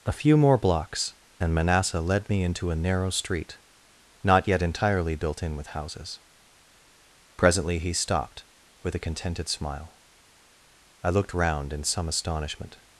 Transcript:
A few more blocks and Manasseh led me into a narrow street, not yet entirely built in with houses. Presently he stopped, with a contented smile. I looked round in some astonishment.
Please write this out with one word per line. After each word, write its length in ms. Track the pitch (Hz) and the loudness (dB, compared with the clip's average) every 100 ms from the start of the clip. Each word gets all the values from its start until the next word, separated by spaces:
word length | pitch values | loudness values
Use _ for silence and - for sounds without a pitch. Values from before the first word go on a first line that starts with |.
A 60 | - | -4
few 240 | - 147 | 0 4
more 220 | 151 143 127 | 6 6 6
blocks 560 | 95 80 78 - - - _ _ | 4 2 -2 -8 -8 -10 _ _
and 140 | 85 | 0
Manasseh 480 | 82 85 90 92 85 | 2 4 2 2 -2
led 260 | 82 101 104 | 0 0 0
me 160 | 101 | -2
into 260 | 87 87 90 | -2 -2 -2
a 60 | |
narrow 340 | 80 90 92 92 | -2 0 0 -2
street, 480 | - - 87 80 - _ _ _ _ _ _ | -4 -4 -6 -6 -16 _ _ _ _ _ _
not 260 | 98 92 101 | 4 4 6
yet 140 | 92 | 2
entirely 540 | 85 - 107 95 82 | 2 0 2 2 0
built 260 | 78 80 76 | -2 -4 -4
in 140 | 85 | -6
with 120 | 76 76 | -6 -8
houses. 520 | 80 76 - - - _ _ _ _ _ _ _ _ _ _ _ | -10 -10 -12 -14 -16 _ _ _ _ _ _ _ _ _ _ _
Presently 440 | - 90 90 82 85 | 4 4 4 -2 -2
he 140 | 87 | -2
stopped, 500 | 80 - 87 60 - _ _ _ _ | -4 -2 -2 -2 -14 _ _ _ _
with 120 | 90 | -6
a 40 | 87 | -4
contented 500 | 85 80 90 85 78 | -6 -6 -6 -6 -6
smile. 440 | - 76 71 78 _ _ _ _ _ _ _ _ _ _ _ | -6 -6 -8 -12 _ _ _ _ _ _ _ _ _ _ _
I 60 | 87 | 0
looked 260 | 95 95 | 0 0
round 380 | 87 85 76 71 | 0 0 0 -4
in 120 | 76 | -6
some 240 | 73 - 82 | -4 -4 -4
astonishment. 680 | - - 80 76 - - - _ | -4 -4 -4 -6 -8 -14 -16 _